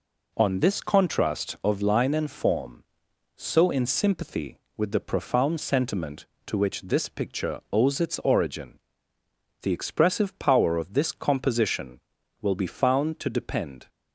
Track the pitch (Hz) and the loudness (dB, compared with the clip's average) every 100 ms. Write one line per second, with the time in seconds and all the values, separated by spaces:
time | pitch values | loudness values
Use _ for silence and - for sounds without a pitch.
0 | _ _ _ - 104 95 165 - - 196 | _ _ _ 2 2 4 2 0 2 4
1 | 185 - 82 76 - - 104 98 101 107 | 4 2 0 0 -8 -2 -2 0 2 2
2 | 131 156 151 - 107 80 62 58 _ _ | 2 0 -4 -2 0 0 -4 -16 _ _
3 | _ _ _ _ - 160 180 139 123 - | _ _ _ _ -2 2 2 0 -2 0
4 | 202 - - 82 71 - _ - 104 104 | 0 -2 -4 -6 -8 -12 _ -6 -2 -2
5 | - 90 - 123 139 165 - 135 123 101 | -2 -4 0 0 0 -2 -2 0 0 -2
6 | 78 71 - _ - 101 98 - 92 147 | -6 -8 -16 _ -6 0 0 -2 -2 -2
7 | - - 123 - 85 73 _ 107 131 139 | -2 -8 -8 -4 -4 -6 _ 2 2 2
8 | 170 - 139 113 80 - 64 - _ _ | -4 -2 2 2 2 -4 -12 -18 _ _
9 | _ _ _ _ _ _ 101 87 - - | _ _ _ _ _ _ -2 -2 -2 2
10 | 170 - 196 _ - 127 90 82 82 107 | 2 2 -4 _ 2 4 4 0 0 -2
11 | 165 - - 135 135 120 107 - 65 65 | -2 -4 -2 0 0 2 0 -2 -8 -14
12 | _ _ _ _ 101 95 92 - 127 135 | _ _ _ _ -2 0 -2 2 2 2
13 | 151 160 143 117 - 123 78 64 - _ | 0 -4 -4 -4 -4 -4 -6 -12 -20 _
14 | _ | _